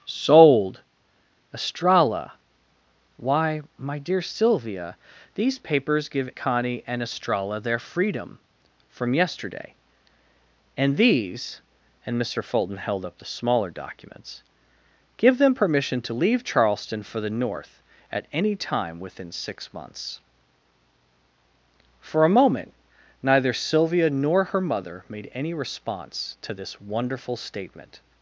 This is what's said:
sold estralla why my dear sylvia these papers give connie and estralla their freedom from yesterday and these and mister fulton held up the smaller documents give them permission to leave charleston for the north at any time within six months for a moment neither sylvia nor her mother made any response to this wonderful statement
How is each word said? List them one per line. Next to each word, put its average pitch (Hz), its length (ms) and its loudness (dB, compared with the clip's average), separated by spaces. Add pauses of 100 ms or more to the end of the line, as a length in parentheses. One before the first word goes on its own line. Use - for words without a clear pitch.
sold 143 760 8 (720)
estralla 147 800 2 (840)
why 151 440 0 (160)
my 143 220 -8
dear 175 220 -2
sylvia 113 760 -2 (400)
these 254 240 -2
papers 151 500 -2
give 131 260 -4
connie 123 520 -2
and 120 140 -4
estralla 107 580 -4
their 117 200 -2
freedom 170 600 -4 (520)
from 123 240 -2
yesterday - 580 -4 (1040)
and 139 200 2
these 123 600 0 (460)
and 120 140 -2
mister 117 240 -4
fulton 101 340 -2
held 98 260 -4
up 90 140 -12
the - 80 -20
smaller 120 460 -2
documents - 720 -16 (720)
give 247 220 4
them 269 160 4
permission 143 480 0
to - 100 -8
leave 214 320 0
charleston 107 560 2
for 107 180 -8
the 107 120 -4
north 107 480 -4 (320)
at 104 200 -6
any 202 240 0
time 87 440 -4
within 90 320 -12
six - 420 -12
months - 480 -14 (1800)
for 156 260 2
a 175 100 4
moment 220 400 4 (480)
neither 131 300 4
sylvia 160 580 2
nor 147 340 2
her 190 160 -2
mother 98 480 -4
made 107 240 -12
any 156 220 -6
response - 880 -8
to 113 100 -8
this 95 260 -12
wonderful 123 580 -4
statement - 680 -14 (200)